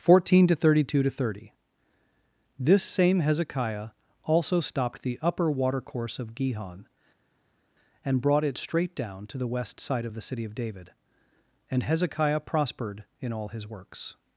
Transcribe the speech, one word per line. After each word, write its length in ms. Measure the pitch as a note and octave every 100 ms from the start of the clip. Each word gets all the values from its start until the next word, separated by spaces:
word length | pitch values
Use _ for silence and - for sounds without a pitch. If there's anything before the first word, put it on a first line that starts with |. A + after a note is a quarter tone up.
Fourteen 460 | - F3+ F3+ F#3 F3+
to 80 |
thirty 320 | E3+ D#3 D3+ C#3
two 160 | C#3+
to 80 | C3+
thirty 420 | - A#2+ G2 G2+ _ _ _ _ _ _ _ _ _ _ -
This 240 | C3 G3
same 380 | - - F3+ F#3+
Hezekiah 720 | D3+ D3+ E3 C#3 A#2 G#2 A2 _ _ _
also 340 | - E3 D#3+ F3+
stopped 440 | - - B2 -
the 160 | B2+ B2
upper 300 | E3 - E3
watercourse 680 | C3+ C3 C3 - B2 A#2 -
of 160 | A2+
Gihon, 540 | A2+ C3+ G#2+ F#2+ F2+ A2 _ _ _ _ _ _ _ _ _ _ _
and 160 | C3+ C3
brought 240 | C#3+ D3
it 140 | D3+ B2
straight 380 | - E3 F3+
down 320 | - A2 F#2+ G#2
to 100 | C3
the 100 | B2
west 320 | B2 A#2 -
side 280 | - B2+
of 100 | A#2
the 80 | A2
city 220 | - A#2
of 100 | A2+
David. 380 | A2 A#2 G2 F2+ _ _ _ _ _ _ _ _
And 140 | C3
Hezekiah 560 | A2 D#3+ F3 - D3+ D3+
prospered 640 | - D#3 C#3+ - A2+ G#2 - _
in 120 | B2+
all 160 | A2+ G#2
his 200 | A2+ G#2
works. 460 | G2+ F#2 - - - _